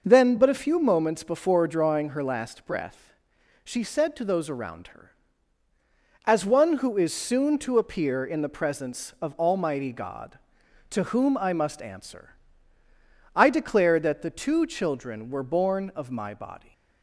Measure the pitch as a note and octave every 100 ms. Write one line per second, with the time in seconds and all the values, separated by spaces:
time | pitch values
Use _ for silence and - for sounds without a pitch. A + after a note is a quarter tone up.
0 | F#3 B3+ B3 A#3 C4 C#4 C#4+ E4+ C#4 E3+
1 | D#3+ D#3+ - E3 F#3+ F3 E3 D#3+ D#3 D3+
2 | D3+ C#3+ C3+ A#2+ A#2 - - F#2+ F2 -
3 | - _ _ _ _ _ - A#3+ A3 -
4 | D#4+ - G#3 F3 D#3 C3 G2 E2 F2 G1+
5 | - _ _ _ _ _ _ _ _ _
6 | _ _ - A3 F#3+ C4 D#4+ C#4+ C4 G3+
7 | E3 - - B3 C#4+ D4 - A#3+ G#3+ -
8 | D3 C3 C3 D#3 D3 - D#3 C#3 C3 B2
9 | - _ D#3+ C#3+ E3+ F#3+ E3 C#3+ C3+ A2+
10 | F#2 A2+ A2 - _ _ _ _ _ G#3
11 | F3+ A#3 C#4 C4 F#3+ E3+ D3+ - A2 F#2+
12 | - - - _ _ _ _ _ _ _
13 | _ _ _ - B3+ C#4+ - G#3+ F3 E3
14 | D#3 C#3+ E3+ - - D#4+ D4+ - F3 C3
15 | B2+ G#2+ A2+ C3+ C3 E3+ F#3+ F#3+ G3 D#3+
16 | B2+ A#2+ G#2 G#2 G#2 F2+ _ _ _ _